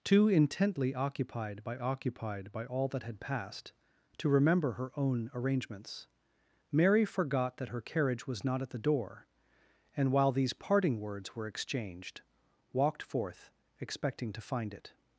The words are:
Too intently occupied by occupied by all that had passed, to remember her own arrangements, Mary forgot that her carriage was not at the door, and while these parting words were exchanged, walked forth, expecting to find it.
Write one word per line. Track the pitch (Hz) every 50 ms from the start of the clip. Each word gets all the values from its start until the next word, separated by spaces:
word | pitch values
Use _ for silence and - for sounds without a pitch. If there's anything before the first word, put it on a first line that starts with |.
| _
Too | - 196 202 214 214
intently | 196 160 151 143 - - 196 208 185 139 131 131 131
occupied | 127 135 139 - - 131 - - 120 110 104 104 101 107
by | 120 120 127
occupied | 123 127 131 127 - 127 - - 117 110 101 101 95 104
by | - 107 117
all | 127 127 131 135 131
that | - 131 -
had | 120 110 104
passed, | - - 139 117 98 101 - - - - _ _ _ _ _ _ _ _ _
to | - - 151
remember | 139 139 139 156 175 180 156 131
her | 104 123 127 131 _
own | 147 139 135 127 120 113 113 -
arrangements, | 123 120 135 135 131 - _ 113 95 107 - - - - _ _ _ _ _ _ _ _ _ _ _ _ _
Mary | - 151 170 190 202 220 220
forgot | - - - 175 135 143 131 127 127 _
that | - 131 -
her | - 120
carriage | - - - 165 147 135 127 117 -
was | - 123 104 -
not | 131 127 131
at | 131 -
the | -
door, | 120 107 147 151 131 104 87 - - - _ _ _ _ _ _ _ _ _ _ _ _ _ _
and | 147 139 135
while | 127 139 139 139
these | 120 131 135 123 -
parting | _ - - 202 202 190 156 120 107
words | 104 104 101 101 98 - -
were | 117 110
exchanged, | 107 - - - - - 127 110 98 87 90 92 - _ - _ _ _ _ _ _ _ _ _ _ -
walked | 127 139 151 - - -
forth, | _ - 131 104 92 - - - - _ _ _ _ _ _
expecting | 123 - - - - 135 - - 127 113
to | 98 113
find | - - 135 120 113 104 -
it. | - _ - _ _ _ _ _